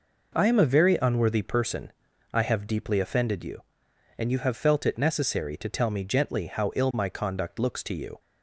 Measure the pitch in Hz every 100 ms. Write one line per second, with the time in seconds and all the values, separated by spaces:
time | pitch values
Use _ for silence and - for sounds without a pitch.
0 | _ _ _ - 208 240 143 139 185 185
1 | 127 120 113 110 - 120 117 - - _
2 | _ _ _ 117 113 107 104 107 - 101
3 | 95 123 120 98 82 - _ _ _ _
4 | _ - 117 127 131 117 151 151 123 -
5 | 147 - 139 92 76 76 - - 117 104
6 | 98 127 147 120 82 - 104 - 131 123
7 | 98 - 101 95 87 - 123 - - 85
8 | 58 50 _ _